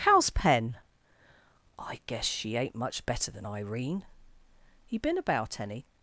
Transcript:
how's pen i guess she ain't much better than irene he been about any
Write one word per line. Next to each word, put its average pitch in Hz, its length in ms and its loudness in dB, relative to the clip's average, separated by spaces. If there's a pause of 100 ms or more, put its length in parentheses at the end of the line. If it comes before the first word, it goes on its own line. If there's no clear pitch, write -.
how's 392 300 6
pen 120 460 4 (1000)
i - 300 -10
guess 113 180 -4
she - 320 -2
ain't 127 160 -2
much 120 320 -6
better 120 240 -2
than 104 180 -10
irene 110 600 -4 (800)
he 226 120 -6
been 311 200 0
about 135 420 -2
any 104 300 -8 (140)